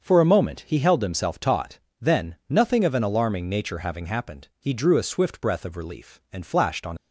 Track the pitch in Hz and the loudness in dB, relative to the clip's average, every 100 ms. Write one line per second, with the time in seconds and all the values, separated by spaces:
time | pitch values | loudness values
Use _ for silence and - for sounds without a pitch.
0 | - 180 165 202 101 - - 151 156 160 | 4 4 6 4 4 -4 -4 0 2 2
1 | 98 85 90 - - 98 64 - _ _ | 0 -2 -4 -2 0 0 -2 -14 _ _
2 | 131 147 85 82 _ 151 233 240 180 127 | 0 0 -2 -12 _ 0 2 2 2 0
3 | 104 107 113 98 90 104 - 85 87 82 | 0 0 0 -2 -2 -4 -4 -6 -6 -8
4 | 85 113 - 71 - _ 139 123 156 147 | -6 -6 -8 -16 -20 _ -6 0 2 2
5 | - - 180 - 113 90 87 85 82 62 | 0 -2 -2 -2 -4 -4 -6 -10 -10 -12
6 | - - _ 92 - 175 98 - 85 82 | -16 -20 _ -14 -2 0 0 -2 -10 -12
7 | _ | _